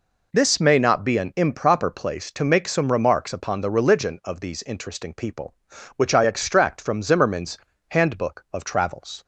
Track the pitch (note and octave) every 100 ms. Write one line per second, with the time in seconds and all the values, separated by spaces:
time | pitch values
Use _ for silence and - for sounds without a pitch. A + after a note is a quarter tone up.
0 | _ _ _ G#3 C4+ - D3+ D3 B2 G#2+
1 | G#2 A#2 F#2 - E3 - D3 E3+ F#2 -
2 | F#2 D2+ - - C#3+ E3+ F3+ - C#3 A#2+
3 | A#2+ G#2 - G2+ - G2 G2 A2 C3 G#3
4 | G#2 E2 - F2+ F#2 E2+ - G#2+ - -
5 | E2+ - A2 - C#2 _ _ - - -
6 | B2+ B2 A2+ G2+ - F#3+ A2+ - - G#2+
7 | G2 E3+ B2 F2+ F2 - _ _ _ E3
8 | E3 G#2 F2 - _ F#2+ - G2 F2 -
9 | - -